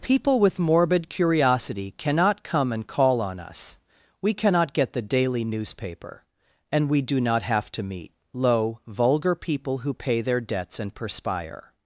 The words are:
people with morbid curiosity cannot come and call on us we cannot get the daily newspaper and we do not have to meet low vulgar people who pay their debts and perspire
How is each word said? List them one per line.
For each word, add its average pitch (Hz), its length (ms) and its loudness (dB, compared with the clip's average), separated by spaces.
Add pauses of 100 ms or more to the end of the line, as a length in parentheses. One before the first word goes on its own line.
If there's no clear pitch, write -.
people 262 380 2
with 202 200 4
morbid 170 500 2
curiosity 127 800 2
cannot 170 520 0
come 131 300 0
and 113 140 -6
call 131 340 2
on 92 180 -6
us - 380 -14 (440)
we 208 120 0
cannot 180 400 2
get 135 200 0
the 123 80 -2
daily 123 440 0
newspaper 110 800 -8 (460)
and 151 180 2
we 147 120 2
do 135 200 0
not 117 220 2
have 107 300 -2
to 110 100 -6
meet 95 280 -10 (220)
low 117 540 0
vulgar 135 480 2
people 139 440 -4
who 131 140 -4
pay 117 280 -2
their 123 200 0
debts 101 380 -6
and 101 160 -6
perspire 90 800 -8 (120)